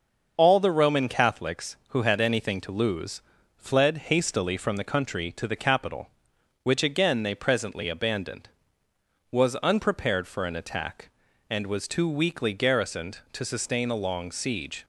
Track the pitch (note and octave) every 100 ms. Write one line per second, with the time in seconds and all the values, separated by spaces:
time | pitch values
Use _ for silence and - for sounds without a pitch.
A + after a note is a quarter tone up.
0 | _ _ _ - E3 G3 F#3+ D#3 D3 C#3+
1 | B2+ - A#2 - E2 E2+ - - _ C3
2 | A2+ G#2 A2+ A2+ A2 F#2+ - G2 A#2 E2
3 | F2+ - _ _ _ _ - C3+ C#3+ D#3
4 | - D#3+ - A2 F2+ F#2 - G2+ - C#3+
5 | C3 F#2 E2+ - G#2+ G#2+ - C3+ E2+ D2
6 | - _ _ _ _ _ B2+ C3+ D3+ C#3+
7 | F#3+ A#2+ G#2+ G2+ - B2 G#2 F#2 E2+ E2
8 | A2+ G#2 F2 - - _ _ _ _ _
9 | _ _ _ B2 B2+ B2 D#3 G#3 - -
10 | B2 F#2 F2+ - F2+ E2 - F#2 D2+ -
11 | - _ _ _ _ G#2 C#3+ - - -
12 | E3+ D3 E3 - A2+ G2 B2+ B2+ F#2+ F2+
13 | E2+ - _ - B2+ A#2+ - A#2+ A#2+ A2+
14 | F#2 F2+ F2 - C3+ G#2+ C#2 -